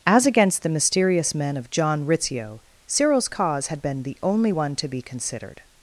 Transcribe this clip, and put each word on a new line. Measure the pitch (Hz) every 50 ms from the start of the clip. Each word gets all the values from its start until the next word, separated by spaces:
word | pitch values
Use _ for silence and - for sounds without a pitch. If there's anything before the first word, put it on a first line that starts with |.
| _
As | 170 202 247 247
against | 277 233 233 208 190 - - -
the | 160
mysterious | 160 170 - - - 190 185 185 185 170 151 - -
men | 151 143 143 143
of | 139 120 -
John | - 170 160 156 151 151 143
Rizzio | 143 165 160 - - 139 120 110 107 107 107 _ _ _ _ _
Cyril's | - - - 285 302 285 254 226
cause | - - - 196 165 147 139 139
had | - 165 143
been | - 143 135 135
the | 123 139 131 _ -
only | 185 202 220 226 220
one | 190 160 151 143 143
to | - -
be | 139 131 127
considered. | - - 127 120 - - 127 110 107 - - - - _ _ _